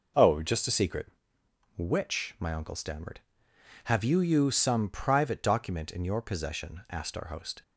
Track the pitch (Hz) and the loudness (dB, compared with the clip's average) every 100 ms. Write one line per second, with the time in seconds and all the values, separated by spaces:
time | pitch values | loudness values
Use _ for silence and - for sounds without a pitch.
0 | _ 147 101 76 80 117 - - 95 78 | _ 8 8 6 0 -2 0 0 0 -2
1 | - _ _ _ _ _ _ - 87 165 | -10 _ _ _ _ _ _ -6 -2 -2
2 | - - - - 85 80 78 80 - 76 | -2 -6 -6 -6 -4 -4 -6 -8 -8 -8
3 | - - _ _ _ _ - - - 113 | -10 -14 _ _ _ _ -20 -14 -2 0
4 | 117 180 175 156 143 - - 117 104 - | 2 2 4 4 4 2 2 2 0 -2
5 | - 135 143 101 107 113 - 87 78 90 | 2 2 2 0 2 2 0 -6 -6 -4
6 | 90 107 - 87 76 - 80 80 - 85 | -2 -4 -4 -4 -4 -6 -10 -14 -8 -8
7 | - - 82 82 - - _ | -6 -8 -8 -10 -10 -12 _